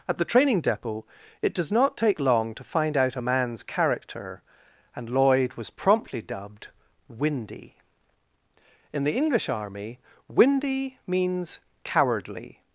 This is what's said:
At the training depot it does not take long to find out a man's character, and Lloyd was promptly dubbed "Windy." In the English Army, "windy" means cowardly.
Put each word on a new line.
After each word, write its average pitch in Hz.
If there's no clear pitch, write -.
At 175
the 170
training 254
depot 110
it 151
does 156
not 254
take 220
long 113
to -
find 156
out 131
a 131
man's 123
character, 117
and 117
Lloyd 131
was 113
promptly 196
dubbed 104
"Windy." 123
In 143
the 151
English 294
Army, 107
"windy" 269
means 180
cowardly. -